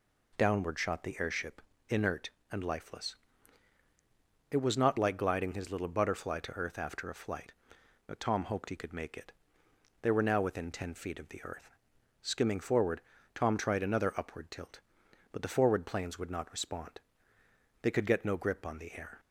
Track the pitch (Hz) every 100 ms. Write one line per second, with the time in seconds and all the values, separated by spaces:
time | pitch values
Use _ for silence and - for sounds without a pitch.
0 | _ _ _ - 104 101 85 78 - 85
1 | - - 85 - 78 - - _ _ 110
2 | 104 82 - _ _ 104 90 80 - -
3 | - - _ _ - _ _ _ _ _
4 | _ _ _ _ _ 143 131 120 131 117
5 | 104 95 98 92 95 90 92 92 87 92
6 | 101 92 95 82 - - 85 - 76 -
7 | 90 85 - 80 - _ _ - _ _
8 | - - - 104 92 101 - 92 - 82
9 | 80 - - _ _ _ _ _ _ _
10 | 117 110 110 107 95 - 85 - 90 82
11 | 95 80 76 - - - - _ _ _
12 | _ _ - - 113 95 - 123 95 82
13 | _ - _ - 117 107 - 98 95 110
14 | 98 - - - 82 - 82 - _ _
15 | _ - _ 85 92 - 127 104 85 104
16 | 87 - 87 87 82 - - 87 78 -
17 | _ _ _ _ _ _ _ _ 120 120
18 | 107 110 104 95 101 92 80 80 85 -
19 | 80 - _